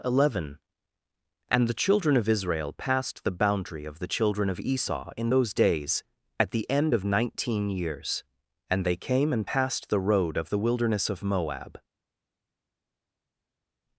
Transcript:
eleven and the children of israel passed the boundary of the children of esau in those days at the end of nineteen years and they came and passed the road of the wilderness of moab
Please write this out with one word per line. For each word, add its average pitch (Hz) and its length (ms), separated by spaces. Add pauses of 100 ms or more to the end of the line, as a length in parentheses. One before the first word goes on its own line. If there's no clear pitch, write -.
eleven 123 540 (880)
and 123 200
the 117 80
children 160 420
of 107 100
israel 85 460
passed - 500
the 92 140
boundary 92 480
of 76 140
the 90 80
children 104 420
of 90 100
esau 101 560
in 117 140
those 123 260
days 85 520 (340)
at 101 120
the 113 180
end 143 260
of 101 100
nineteen 104 680
years 82 520 (460)
and 92 160
they 90 100
came 139 380
and 110 140
passed - 440
the 101 120
road 95 360
of 82 120
the 101 100
wilderness 113 500
of 98 140
moab 80 560 (2250)